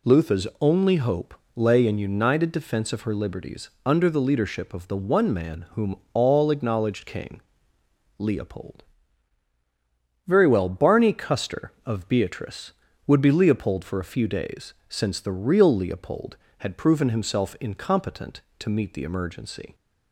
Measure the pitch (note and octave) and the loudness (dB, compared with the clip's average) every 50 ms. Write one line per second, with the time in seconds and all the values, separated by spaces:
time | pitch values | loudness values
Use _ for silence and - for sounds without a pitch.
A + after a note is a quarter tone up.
0 | _ B2 B2+ D3+ D#3 - G#2 F#2+ F#2 - _ _ D3+ D3 E3 F#3 F#3+ F#3+ F#3 D#3+ | _ 6 6 6 6 2 -2 -2 -2 -6 _ _ 2 2 2 4 2 2 2 2
1 | B2 A#2 F2+ E2+ - _ - _ _ _ _ A#2+ A2+ A#2 A#2+ B2 B2 A2 G#2 G#2 | 0 -2 -2 -4 -6 _ -16 _ _ _ _ 0 2 4 4 4 4 2 0 -2
2 | G2+ G2 G2 G#2 A2 B2 C#3 D#3+ E3+ E3 E3 E3 - - - A2 A2 - - G#2+ | -2 -4 -2 0 0 2 2 0 -2 -2 -4 -8 -6 -4 -4 -4 -4 -4 -8 -6
3 | - A2+ G#2+ G#2 G#2 G2+ F2+ F#2 D#2 B1+ - - - - _ _ _ B2+ D3 E3+ | -6 -6 -4 -4 -4 -4 -6 -8 -12 -12 -14 -14 -16 -18 _ _ _ 0 2 2
4 | F3 F3 D#3 D3 B2+ C3+ C#3+ A#2 G#2 F#2 - - F2 _ - F2+ F2+ - G2 G2 | 2 2 0 0 0 0 0 0 0 -4 -4 -10 -10 _ -10 -12 -8 -6 -6 -6
5 | F#2+ G2+ C#3+ G3+ A#3 G3+ A2+ E2+ E2 E2 D#2+ E2+ F2 - - A2+ G#2+ G2 F#2+ - | -2 0 0 2 2 0 -2 -2 -4 -6 -10 -12 -14 -10 -6 -4 -4 -4 -4 -8
6 | _ _ _ A#2 A#2+ C3 C#3+ D3 D3+ D3+ D3+ C#3+ C3+ A#2 A2+ A2+ A2 G#2+ G2 - | _ _ _ 2 4 4 4 4 4 2 0 0 0 -2 0 0 0 -2 -4 -6
7 | - - - G2 - - - G#2 _ _ _ _ _ _ _ _ _ _ _ _ | -14 -12 -12 -10 -10 -12 -16 -18 _ _ _ _ _ _ _ _ _ _ _ _
8 | _ _ _ - G2+ A2 G2+ C#2+ - - - - - - - - _ _ _ _ | _ _ _ -6 -4 -4 -2 -4 -6 -10 -14 -16 -16 -16 -20 -20 _ _ _ _
9 | _ _ _ _ _ _ _ _ _ _ _ _ _ _ _ _ _ _ _ _ | _ _ _ _ _ _ _ _ _ _ _ _ _ _ _ _ _ _ _ _
10 | _ _ _ _ _ F3+ F3 G3 F#3+ D3 A#2+ G2+ F#2 F#2 F#2 - C#3+ E3 G#3 A#3 | _ _ _ _ _ 2 4 6 6 6 6 4 2 0 0 4 4 6 6 6
11 | A#3 A3 - - - - D3 - - - - - - - _ _ _ C3+ A2 F#2+ | 4 2 2 0 -2 -2 -2 -2 -2 -8 -10 -12 -12 -14 _ _ _ -6 -6 -6
12 | F2+ _ B2 B2 G#2 F2 - - - - - - - - _ _ _ _ _ _ | -2 _ 2 2 2 0 -2 -10 -14 -14 -14 -18 -18 -20 _ _ _ _ _ _
13 | _ - C#3+ C#3 C3+ C#3 C#3 E3+ F#3+ E3 B2+ - - A2 F#2+ F#2 - - - F#2+ | _ 2 2 6 6 4 4 6 6 4 4 2 0 -2 -2 -2 -4 -6 -6 -6
14 | F2+ - - B2 A2+ G2+ G2+ F2+ - - - - - - - _ _ _ - - | -6 -4 -2 -2 -2 0 -2 -4 -4 -6 -10 -14 -16 -20 -20 _ _ _ -6 -4
15 | A2+ G2+ F2+ - - G#2 F#2 F#2 G2+ B2+ F3 G#3+ G3+ E3+ B2 F#2+ F#2 E2 E2 E2+ | -2 -2 -4 -4 -6 -6 -6 -4 0 2 4 6 6 6 6 2 0 -4 -6 -10
16 | - - - - - - - _ _ _ _ _ - G2+ F#2 - - D#3+ D#3+ D3 | -8 -10 -10 -8 -10 -14 -16 _ _ _ _ _ -10 -8 -8 0 2 2 2 2
17 | D3 B2 A2+ A2+ G#2+ - - G#2 G2 - - - - G#2+ G2 - - - F#3+ F#3+ | 2 0 0 -2 -4 -2 -2 -4 -4 -4 -6 -10 -10 -10 -10 -8 -2 -2 -2 -2
18 | - - - - - - - - _ _ _ _ - A2 G#2 A2 G#2+ F#2+ - D2 | -2 -6 -12 -10 -14 -14 -14 -18 _ _ _ _ -6 -4 -2 -2 -4 -4 -6 -8
19 | C2 D#2+ F2+ F#2 F2 E2+ - - A2 - - - - - - _ _ _ _ _ | -8 -6 -4 -4 -6 -6 -8 -12 -16 -14 -14 -16 -16 -18 -20 _ _ _ _ _
20 | _ _ | _ _